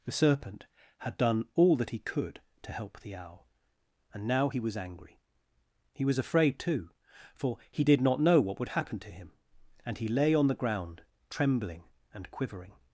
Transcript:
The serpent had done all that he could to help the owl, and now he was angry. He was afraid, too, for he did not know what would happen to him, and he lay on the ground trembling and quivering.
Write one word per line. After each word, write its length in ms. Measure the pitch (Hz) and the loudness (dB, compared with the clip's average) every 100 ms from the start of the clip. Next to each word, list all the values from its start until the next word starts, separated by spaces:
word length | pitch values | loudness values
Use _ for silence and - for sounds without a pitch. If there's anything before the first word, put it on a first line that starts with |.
The 60 | - | -8
serpent 540 | - 156 139 101 98 - _ - _ | 2 2 2 -4 -14 -18 _ -20 _
had 180 | 120 - | -10 0
done 280 | 120 113 - | 2 2 0
all 200 | - 180 | 4 6
that 160 | 135 117 | 6 0
he 80 | 110 | -4
could 420 | - 151 113 - _ _ | -6 -4 -6 -10 _ _
to 100 | - | -12
help 280 | 90 104 - | -10 -10 -12
the 140 | 104 | -14
owl, 320 | 95 85 90 _ _ _ _ _ _ _ | -12 -14 -18 _ _ _ _ _ _ _
and 140 | 101 107 | -8 -2
now 220 | 131 139 | 0 0
he 140 | 127 | -2
was 160 | 113 104 | -4 -4
angry. 420 | 90 87 - _ _ _ _ _ _ _ _ | -8 -12 -18 _ _ _ _ _ _ _ _
He 100 | - | -4
was 140 | 135 131 | -2 0
afraid, 400 | - 165 156 - | 0 2 2 0
too, 320 | - 139 85 _ _ - - | -4 -4 -6 _ _ -20 -20
for 220 | _ 131 117 - | _ -4 -4 -8
he 140 | - | 0
did 160 | 143 143 | 4 6
not 200 | 131 131 | 4 4
know 200 | 156 170 | 6 6
what 180 | 98 101 | 4 -4
would 120 | 123 | -4
happen 280 | 175 - 104 | -4 -4 -8
to 100 | 101 | -10
him, 220 | 87 87 _ _ - - - | -16 -18 _ _ -20 -20 -16
and 140 | - 117 | -12 -6
he 100 | 110 | -2
lay 260 | 120 151 | 0 2
on 140 | 156 143 | 4 2
the 60 | |
ground 480 | 131 120 104 85 85 - _ _ | 0 -2 -4 -6 -12 -20 _ _
trembling 560 | - 139 127 98 85 - _ _ | -2 0 0 -2 -10 -18 _ _
and 180 | 107 92 | -16 -14
quivering. 420 | - 123 95 90 - _ | -8 -8 -8 -16 -20 _